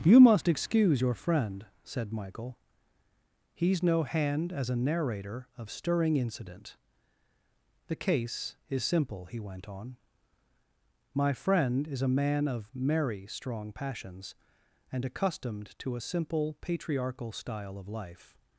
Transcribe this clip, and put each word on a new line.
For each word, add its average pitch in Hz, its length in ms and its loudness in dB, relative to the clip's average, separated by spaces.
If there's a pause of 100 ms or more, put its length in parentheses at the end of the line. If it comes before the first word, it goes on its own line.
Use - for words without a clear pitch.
'You 214 160 10
must 233 280 10
excuse 170 560 2
your 123 120 2
friend,' 110 520 -2 (180)
said 110 300 -6
Michael; 113 440 -8 (960)
'he's 180 300 2
no 165 200 4
hand 151 500 -2
as 131 160 -4
a 127 60 0
narrator 120 840 -2
of 113 120 -12
stirring 165 460 0
incident. 101 640 -6 (1080)
The 160 80 -4
case - 600 -2 (140)
is 131 120 -2
simple,' 117 440 -2
he 117 140 -8
went 95 280 -10
on. 107 300 -12 (1160)
'My 143 200 0
friend 143 520 0
is 139 160 -6
a 131 60 0
man 143 400 0
of 117 260 -6
merry 131 540 -2
strong 107 460 -8
passions, 101 600 -10 (540)
and 127 140 -4
accustomed 123 760 -6
to 123 160 -6
a 120 40 -6
simple, 156 640 -4
patriarchal 127 720 -4
style 101 440 -8
of 95 120 -10
life. 95 480 -10 (200)